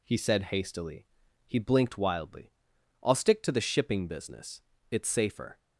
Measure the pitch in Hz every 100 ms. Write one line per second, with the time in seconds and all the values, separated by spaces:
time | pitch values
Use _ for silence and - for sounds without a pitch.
0 | _ 117 - 104 98 98 92 - 82 69
1 | _ _ _ _ _ 120 104 131 127 -
2 | 95 87 78 76 - _ _ _ _ _
3 | - 131 - 214 - 117 - - - 101
4 | 87 78 - 60 - - _ _ _ 110
5 | - - 107 - 62 - _